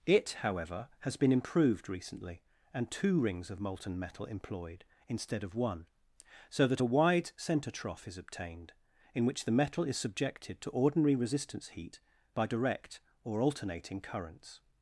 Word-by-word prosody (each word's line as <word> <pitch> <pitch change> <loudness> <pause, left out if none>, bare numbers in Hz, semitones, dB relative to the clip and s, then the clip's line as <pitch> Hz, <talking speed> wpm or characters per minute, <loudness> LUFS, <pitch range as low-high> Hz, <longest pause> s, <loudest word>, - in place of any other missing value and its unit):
It, 200 +6 +5
however, 90 +1 -3
has 135 +1 -3
been 140 -3 +6
improved 130 - +4
recently 90 -2 -9 0.3
and 120 -2 -2
two 195 -3 +3
rings 90 - -1
of - - -9
molten 95 -2 -5
metal 90 -1 -7
employed 90 -4 -9 0.2
instead 110 -1 -4
of 100 +1 -8
one 110 -9 -1 0.6
so 140 - +5
that 130 0 +1
a 130 - +4
wide 165 +7 +5
centre 155 -5 0
trough - - -8
is - - -10
obtained 85 -2 -11 0.4
in 120 - +3
which 130 - 0
the - - 0
metal 145 +7 +3
is 135 - -1
subjected 120 -7 -3
to - - -6
ordinary 145 +2 +5
resistance 140 +4 -2
heat - - -13 0.3
by 110 - +2
direct 120 +2 -1 0.2
or 110 0 -2
alternating 100 - -1
currents. - - -10
120 Hz, 160 wpm, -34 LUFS, 95-140 Hz, 0.6 s, been